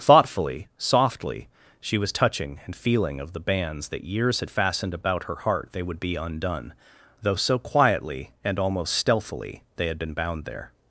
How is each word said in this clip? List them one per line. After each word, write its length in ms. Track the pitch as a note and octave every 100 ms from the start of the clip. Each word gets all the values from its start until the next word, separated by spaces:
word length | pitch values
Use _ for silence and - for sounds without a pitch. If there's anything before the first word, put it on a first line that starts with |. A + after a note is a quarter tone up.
Thoughtfully, 640 | - D3+ - - D2 C2+ - _
softly, 680 | - B2 C3+ - D#2+ G#1+ - _ - _
she 200 | - A2
was 120 | G2+
touching 480 | - A#2+ - C#2+ C#2+
and 100 | -
feeling 440 | - A#2+ A#2 E2+ C#2
of 140 | C#2+
the 60 | F2
bands 500 | E2 F#2+ E2 D2+ -
that 140 | -
years 360 | D#2+ G#2 B2 A#2
had 100 | -
fastened 460 | - F#2+ - F#2+
about 300 | E2+ F#2+ F2+
her 100 | -
heart 340 | E2+ A2+ F#2+ -
they 100 | F#2
would 160 | F2+ E2+
be 160 | F#2
undone, 580 | E2 E2 D#2+ F2+ D#2+ A#1 - - - - _
though 140 | G#2
so 240 | G2 - B2+
quietly 720 | - D3 B2+ F2+ D2+ C2+ C#2 _
and 140 | G2+ F#2+
almost 380 | F#2+ F#2+ E2
stealthily 680 | - - A2 - C#2+ G1+ - _
they 100 | -
had 140 | E2 D#2+
been 160 | D#2+
bound 300 | D#2 E2+ E2
there. 260 | C#2 G#1 - _ _